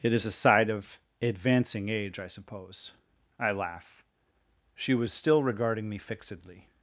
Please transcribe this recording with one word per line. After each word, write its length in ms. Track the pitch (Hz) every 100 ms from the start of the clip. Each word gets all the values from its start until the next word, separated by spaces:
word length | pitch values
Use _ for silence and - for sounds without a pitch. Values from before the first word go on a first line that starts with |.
It 120 | 117
is 120 | 113
a 60 | 104
side 380 | - 131 107 110
of 300 | 107 98 - _ _
advancing 680 | 120 98 127 127 120 110 101
age, 300 | 110 101 92
I 80 | 92
suppose." 680 | - 95 104 92 92 - _ _ _ _ _
I 120 | 113
laugh. 520 | 98 90 85 - - _ _ _ _ _ _ _
She 200 | - -
was 180 | 123 117
still 300 | - 156 156
regarding 460 | 131 107 117 110 110
me 80 | 101
fixedly. 720 | - 110 - 92 95 90 _ _